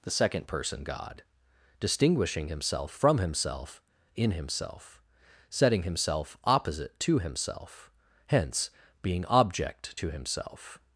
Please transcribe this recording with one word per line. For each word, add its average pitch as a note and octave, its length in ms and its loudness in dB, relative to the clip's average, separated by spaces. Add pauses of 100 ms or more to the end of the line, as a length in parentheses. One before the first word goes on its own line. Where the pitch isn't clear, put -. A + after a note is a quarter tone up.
The - 80 -6
second G2+ 360 0
Person C#2+ 360 -6
God - 400 -8 (580)
distinguishing G#2 680 2
himself D2+ 440 -4
from D3 260 4
himself D2+ 640 -2 (340)
in A2+ 160 2
himself, - 720 -8 (480)
setting A2+ 340 4
himself D#2+ 600 -2
opposite E2 560 2
to D#3 200 4
himself, - 720 -8 (380)
hence E2+ 420 2 (320)
being F2+ 240 0
object G#2+ 720 2
to - 140 -4
himself. - 720 -8 (160)